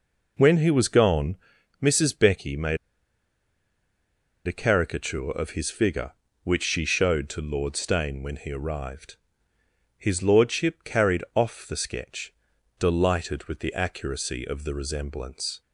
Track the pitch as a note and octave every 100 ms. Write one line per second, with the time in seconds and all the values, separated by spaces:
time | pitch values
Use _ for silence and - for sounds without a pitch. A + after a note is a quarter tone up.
0 | _ _ _ - C#3 E3+ E3 C#3 A2 A#2
1 | G#2+ D#2 D2 F2+ _ _ _ _ C#3 -
2 | D3+ - G#2 F#2 C#2 C#2+ D#2+ D#2+ _ _
3 | _ _ _ _ _ _ _ _ _ _
4 | _ _ _ _ F2+ - A#2+ G2 D#2+ D#2
5 | - D2+ C2 - D#2+ F#2 E2 - G#2+ C#2+
6 | A#1+ _ _ _ - F2+ - - D#2 -
7 | F#2 D#2+ C#2+ - D2+ D2 C#2+ - - F2+
8 | D2+ C2+ C#2 C#2+ D2+ C#2 D2+ D2+ C2 C2+
9 | - - _ _ _ _ _ _ _ _
10 | G#2+ F#2 F#2+ G#2 A#2+ - E3 - - A#2
11 | G2+ F2+ - - A#2 - - - - B1+
12 | - - - _ _ _ _ _ F2+ E2+
13 | F#2 F2+ - C#2+ - D2+ D#2 - F2+ -
14 | C#2 C2 - B1+ A#1+ C#2+ D2 C#2+ C#2 D2+
15 | C#2+ C2 B1+ - - - _